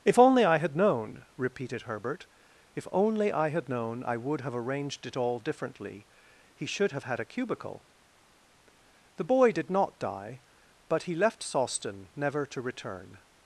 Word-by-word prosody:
"If 200 - +5
only 250 0 +10
I 165 -6 +7
had 160 -2 -2
known," 175 - +2
repeated 125 -2 -5
Herbert 110 -3 -6 0.5
"if - - -9
only 210 +2 +3
I 155 0 +1
had 165 -1 -3
known 120 0 -4
I 120 -2 -2
would 140 +6 -3
have 135 -1 -6
arranged 135 +3 -4
it - - -9
all 120 -2 -1
differently. 120 -10 -8 0.5
He - - -8
should 200 0 +1
have 140 - -7
had 120 -2 -4
a - - -4
cubicle." 255 +1 -6 1.3
The - - -3
boy 255 -2 +7
did 165 -4 -4
not 195 +1 +1
die, 100 +6 -7 0.5
but 160 -2 +1
he 180 - -4
left 220 +6 +2
Sawston, 105 -7 -2
never 145 0 -2
to 135 - -8
return. 95 -6 -9
140 Hz, 165 wpm, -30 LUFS, 120-185 Hz, 1.3 s, only